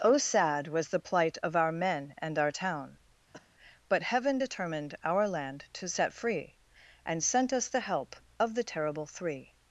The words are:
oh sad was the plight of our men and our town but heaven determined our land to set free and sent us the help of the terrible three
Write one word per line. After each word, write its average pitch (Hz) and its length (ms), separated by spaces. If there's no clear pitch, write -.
oh 240 140
sad 156 500
was 156 220
the 180 100
plight 165 440
of 165 120
our 160 160
men 160 460
and 156 220
our 147 120
town 147 460
but 170 160
heaven 262 340
determined 165 580
our 185 240
land 143 340
to 185 120
set 170 240
free 208 460
and 165 180
sent 254 300
us 247 160
the 262 100
help 170 380
of 226 160
the 233 120
terrible 151 420
three 147 460